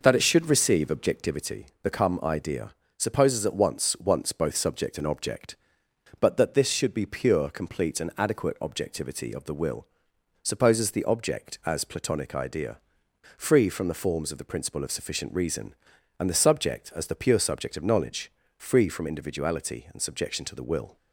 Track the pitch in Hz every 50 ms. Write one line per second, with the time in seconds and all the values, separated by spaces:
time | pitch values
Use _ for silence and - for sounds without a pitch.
0 | - 131 123 135 - - - 170 165 156 147 - - - 107 80 73 - 78 -
1 | - - - - - 85 71 73 - - - 52 - - _ _ - 101 - -
2 | 107 92 90 87 - 80 78 76 - 82 71 60 53 52 _ _ _ _ _ _
3 | - - - 143 135 139 127 113 101 101 85 98 101 80 - - - - - -
4 | 82 98 90 67 - - - - 80 76 - - - 82 71 - - - - -
5 | 76 76 73 - - - - - - - - _ _ _ _ _ _ _ _ _
6 | _ - - _ - 98 - - 120 - - 139 135 - - - 135 117 - 113
7 | 101 - - - - 123 101 78 71 71 - - 87 - - - 90 80 - -
8 | 82 82 - - 101 107 107 - - 76 - - - 76 - - - - - -
9 | 69 62 64 - 64 57 55 65 - - 76 71 82 76 58 55 - _ _ _
10 | _ _ _ _ _ _ _ _ _ - 107 - 127 117 113 113 113 101 - 107
11 | - - 113 117 - - 62 53 _ - - - - 80 80 73 - _ - -
12 | - - 80 76 67 - - 67 65 64 - 80 71 55 55 - _ _ _ _
13 | _ _ _ _ _ - - _ - - 160 143 110 92 - - 98 87 82 -
14 | - 98 82 82 76 - 76 73 73 - - 82 71 - - 76 71 - - -
15 | - - 78 - - - - 90 90 80 - - 52 50 - _ _ _ _ _
16 | _ _ _ _ 90 92 85 - - 151 156 - - 78 60 - _ - - 82
17 | 80 - - _ - 131 120 104 - - 78 - - - - 78 76 101 113 95
18 | 71 - - - - - _ _ _ _ _ _ - - - 127 107 82 - -
19 | 85 73 78 76 - 73 - 76 71 82 85 78 - - - 58 - - - -
20 | - - - - - - - - 71 - - - 62 62 82 73 53 - - _
21 | _ _